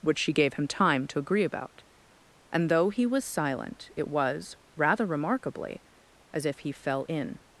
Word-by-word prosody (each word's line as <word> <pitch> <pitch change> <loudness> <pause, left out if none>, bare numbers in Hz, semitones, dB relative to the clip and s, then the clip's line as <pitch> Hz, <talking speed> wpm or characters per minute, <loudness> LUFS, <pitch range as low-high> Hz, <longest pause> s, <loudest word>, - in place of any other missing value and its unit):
Which 155 -1 +2
she 160 - +2
gave 150 -2 +5
him 145 - -2
time 145 -6 +3
to 150 - -3
agree 190 +9 +2
about; - - -6 0.7
and 165 0 +2
though 170 +3 +5
he 245 +4 +1
was 265 +2 +1
silent - - -3
it - - -2
was, - - -1 0.2
rather 225 +1 +4
remarkably, 185 - -3 0.5
as 155 -1 -3
if 145 -1 -1
he 150 -2 -5
fell 135 -1 -3
in. 160 -3 -5
160 Hz, 175 wpm, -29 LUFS, 145-200 Hz, 0.7 s, gave